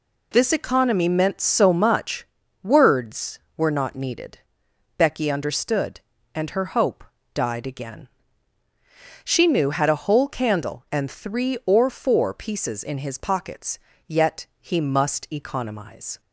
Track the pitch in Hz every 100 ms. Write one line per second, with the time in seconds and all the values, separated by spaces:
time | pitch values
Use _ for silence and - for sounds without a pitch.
0 | _ _ _ 233 254 311 - 262 254 202
1 | 175 180 190 - - - 196 170 220 170
2 | - - - _ _ _ 190 294 240 131
3 | 113 - - - _ - 156 147 135 131
4 | 135 120 104 - _ _ _ _ _ -
5 | 160 - 151 143 147 - - 220 104 -
6 | _ _ _ - 156 190 185 240 160 -
7 | - _ _ - 123 117 127 131 117 107
8 | 113 _ _ _ _ _ _ _ _ -
9 | - - - - 339 233 139 147 151 147
10 | - 226 277 - 247 185 135 120 _ 147
11 | 139 - 196 226 254 262 - 208 262 -
12 | - 208 104 - - 208 - 107 - 143
13 | 139 127 - 190 - - - - _ _
14 | _ 156 156 - - _ - 175 143 135
15 | 143 - - 151 - 131 113 107 104 107
16 | - - _